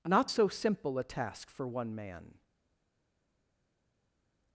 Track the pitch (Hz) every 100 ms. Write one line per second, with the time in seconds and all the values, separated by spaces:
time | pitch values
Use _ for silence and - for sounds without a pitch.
0 | 165 196 269 - 202 - 220 202 147 131
1 | 123 - 110 - - - 127 120 117 110
2 | 101 87 82 - _ _ _ _ _ _
3 | _ _ _ _ _ _ _ _ _ _
4 | _ _ _ _ _